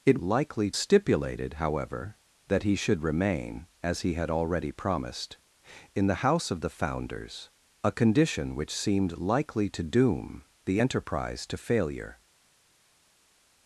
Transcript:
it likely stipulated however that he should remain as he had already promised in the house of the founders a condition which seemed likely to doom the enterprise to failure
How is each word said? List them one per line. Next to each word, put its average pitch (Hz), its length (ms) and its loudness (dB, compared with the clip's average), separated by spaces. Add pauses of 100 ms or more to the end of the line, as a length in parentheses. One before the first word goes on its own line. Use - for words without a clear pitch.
it 123 140 6
likely 104 560 0
stipulated 71 760 2
however 76 640 -4 (300)
that 92 160 2
he 101 120 4
should 87 280 0
remain 78 640 0 (160)
as 87 180 -2
he 90 120 0
had 80 160 -2
already 80 420 0
promised 73 680 -6 (560)
in 98 140 2
the 95 80 4
house 151 340 0
of 85 120 -2
the 82 80 -2
founders 60 800 -6 (340)
a 104 80 2
condition 110 640 2
which 73 180 -4
seemed 98 440 0
likely 104 520 0
to - 140 -6
doom 73 600 2 (220)
the 98 160 0
enterprise 71 680 -2
to - 100 -6
failure 71 600 -2 (1500)